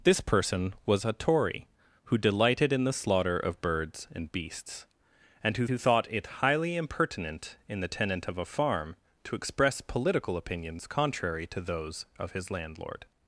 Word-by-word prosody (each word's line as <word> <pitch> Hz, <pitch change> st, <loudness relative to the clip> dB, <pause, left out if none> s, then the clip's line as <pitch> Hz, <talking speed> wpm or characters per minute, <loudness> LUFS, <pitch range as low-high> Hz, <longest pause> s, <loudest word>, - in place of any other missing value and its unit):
This 185 Hz, +1 st, +8 dB
person 95 Hz, -2 st, +1 dB
was 105 Hz, 0 st, +4 dB
a 110 Hz, -, +1 dB
Tory, 160 Hz, +8 st, +2 dB, 0.4 s
who 120 Hz, -, +3 dB
delighted 115 Hz, +7 st, +5 dB
in 130 Hz, -1 st, +3 dB
the 130 Hz, -, +2 dB
slaughter 95 Hz, -8 st, +2 dB
of 90 Hz, 0 st, -3 dB
birds 80 Hz, -2 st, -2 dB
and 80 Hz, -1 st, -8 dB
beasts, 85 Hz, -4 st, -7 dB, 0.6 s
and 110 Hz, +2 st, +2 dB
who 120 Hz, -1 st, +1 dB
who 125 Hz, -1 st, +1 dB
thought 115 Hz, -2 st, +4 dB
it 110 Hz, -2 st, -5 dB
highly 155 Hz, +6 st, +4 dB
impertinent 110 Hz, -, -3 dB
in 105 Hz, -2 st, -5 dB
the 90 Hz, -, -3 dB
tenant 95 Hz, -5 st, -1 dB
of 90 Hz, -, -5 dB
a 90 Hz, -, -2 dB
farm 95 Hz, -, -1 dB, 0.3 s
to -, -, -5 dB
express 135 Hz, -2 st, +2 dB
political -, -, 0 dB
opinions 85 Hz, -1 st, -6 dB
contrary 125 Hz, -, -1 dB
to 95 Hz, +3 st, -7 dB
those 80 Hz, -3 st, -6 dB
of -, -, -6 dB
his 95 Hz, -1 st, -6 dB
landlord. 80 Hz, -5 st, -8 dB
100 Hz, 165 wpm, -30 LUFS, 85-130 Hz, 0.6 s, This